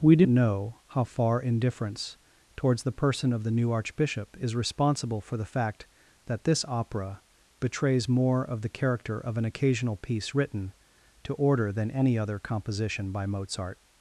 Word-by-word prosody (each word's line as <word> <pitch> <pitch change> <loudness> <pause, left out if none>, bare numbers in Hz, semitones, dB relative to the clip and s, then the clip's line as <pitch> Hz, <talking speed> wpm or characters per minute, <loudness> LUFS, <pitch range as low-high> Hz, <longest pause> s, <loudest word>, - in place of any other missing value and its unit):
We 155 +1 +12
do 180 +3 +9
know 115 -3 +3
how 130 -4 +1
far 115 +1 +1
indifference 115 -3 -1 0.4
towards 125 -3 +2
the 130 - -1
person 135 -2 +1
of 115 -2 -2
the 115 - 0
new 120 +1 +2
Archbishop 110 -1 -2
is 120 -3 -2
responsible 120 -1 +1
for 120 - -6
the 110 - -4
fact 110 -1 -3 0.4
that 120 - -4
this 160 -2 +3
opera 105 -6 -5 0.4
betrays 130 0 +1
more 130 +1 +4
of 125 -4 -5
the 115 - -3
character 120 -5 -1
of 120 -1 -5
an 115 - +1
occasional 125 -1 +1
piece 110 +5 -4
written 105 -9 -1 0.5
to 140 - -4
order 140 -7 +3
than 110 +2 -2
any 135 -3 +3
other 105 -2 -3
composition 105 -2 -3
by 100 0 -4
Mozart. 95 -1 -5
115 Hz, 165 wpm, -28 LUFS, 105-130 Hz, 0.5 s, We